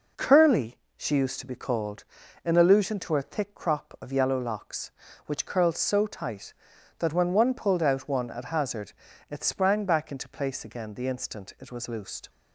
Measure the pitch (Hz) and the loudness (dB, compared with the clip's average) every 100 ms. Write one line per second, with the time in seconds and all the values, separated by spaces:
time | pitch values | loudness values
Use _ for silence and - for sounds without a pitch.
0 | _ - - 294 320 190 117 - _ _ | _ -10 6 8 8 4 0 -10 _ _
1 | - 147 131 - 127 123 - 117 104 104 | 0 0 0 -4 -8 -8 -2 -2 -2 -8
2 | - - - - 170 170 175 208 190 208 | -16 -20 -20 -8 2 4 6 6 4 -6
3 | - 151 - - 202 - 175 151 _ - | -2 -2 -2 -6 -6 -4 -2 -2 _ -16
4 | 127 135 131 131 120 107 - - - _ | -4 0 0 0 -2 -6 -8 -14 -14 _
5 | - - - 151 - 185 175 165 - 202 | -20 -20 -8 -8 -2 2 2 0 0 0
6 | 208 - 143 101 - _ _ - - _ | 0 -4 -6 -6 -12 _ _ -20 -20 _
7 | 165 165 175 185 247 254 208 180 156 135 | -2 0 2 2 2 2 0 2 2 2
8 | - 135 120 - 127 160 135 113 104 _ | 0 -2 -2 -8 -4 -2 -2 -4 -10 _
9 | - - _ 147 - - 190 208 190 160 | -20 -20 _ -8 -8 0 0 2 2 0
10 | - 139 - - 139 - 107 120 110 104 | -2 -10 -10 -4 -4 -4 -10 -10 -10 -4
11 | 127 127 - 107 95 - 123 120 117 113 | -4 -4 -6 -10 -12 -16 -12 -10 -6 -6
12 | 98 - - _ _ | -8 -12 -14 _ _